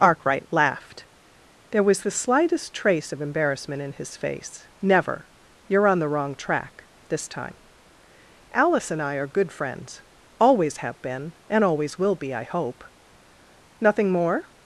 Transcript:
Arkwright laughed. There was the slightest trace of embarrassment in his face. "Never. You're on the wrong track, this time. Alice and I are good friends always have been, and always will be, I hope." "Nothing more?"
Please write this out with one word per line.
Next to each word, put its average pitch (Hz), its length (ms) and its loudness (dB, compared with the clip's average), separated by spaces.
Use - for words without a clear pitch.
Arkwright 151 480 2
laughed. 151 560 0
There 214 140 2
was 196 180 4
the 208 100 -4
slightest 302 640 0
trace 170 400 0
of 139 80 -10
embarrassment 143 640 -4
in 139 100 -10
his - 240 -12
face. - 480 -10
"Never. - 480 2
You're 202 200 4
on 190 120 4
the 151 100 0
wrong 143 240 -2
track, - 520 -6
this - 180 -4
time. - 280 -12
Alice 294 380 2
and 160 100 -2
I 143 140 -4
are 139 140 -4
good 185 240 -2
friends - 500 -10
always 214 380 4
have - 260 -8
been, 139 320 -8
and 214 140 2
always 151 360 0
will 196 160 0
be, 135 180 -8
I 120 120 -6
hope." 151 380 -4
"Nothing 214 320 4
more?" 180 360 0